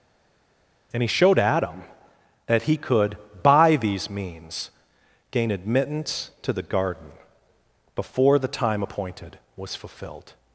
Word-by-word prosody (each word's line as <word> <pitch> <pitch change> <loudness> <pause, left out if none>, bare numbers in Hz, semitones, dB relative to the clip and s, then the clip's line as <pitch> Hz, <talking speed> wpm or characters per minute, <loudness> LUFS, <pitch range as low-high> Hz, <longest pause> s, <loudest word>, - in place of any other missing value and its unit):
And 120 - -2
he 120 - +1
showed 185 - +5
Adam - - 0 0.6
that 115 -1 +2
he 155 +1 +2
could 105 -8 +1 0.3
by 155 +3 +8
these 105 - -2
means 85 -5 -8 0.6
gain 115 -3 0
admittance 130 - -2
to - - -1
the - - -5
garden 90 -5 -4 0.8
before 140 +2 +3
the 130 -1 -3
time 110 -6 -1
appointed 100 -2 -8 0.2
was - - -9
fulfilled. - - -13
115 Hz, 120 wpm, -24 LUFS, 100-140 Hz, 0.8 s, by